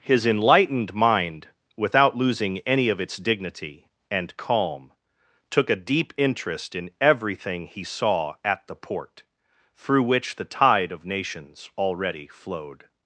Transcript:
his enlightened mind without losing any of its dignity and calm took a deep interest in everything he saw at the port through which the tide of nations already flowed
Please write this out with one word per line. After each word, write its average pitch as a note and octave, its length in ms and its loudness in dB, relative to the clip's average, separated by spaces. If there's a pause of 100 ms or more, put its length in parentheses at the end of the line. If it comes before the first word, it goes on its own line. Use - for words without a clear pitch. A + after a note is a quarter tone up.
his B2 220 4
enlightened A#2 680 4
mind F#2+ 540 2 (280)
without B2+ 400 4
losing A2 480 0
any B2+ 240 2
of F#2+ 100 0
its F#2 180 -8
dignity F2+ 680 -6 (240)
and F#2 260 -6
calm D#2+ 560 -4 (600)
took - 180 0
a A2 60 2
deep C3 420 -4
interest B2 580 -4
in F2 140 -8 (100)
everything G#2 680 0
he G2 160 -14
saw E2+ 500 -2 (100)
at G2+ 220 -2
the E2 100 -12
port - 460 -10 (540)
through C3+ 260 2
which B2 360 0
the G2+ 60 -8
tide G2+ 480 4
of E2+ 140 -14
nations F2+ 720 -8
already F2+ 500 -4
flowed D2+ 580 -12 (200)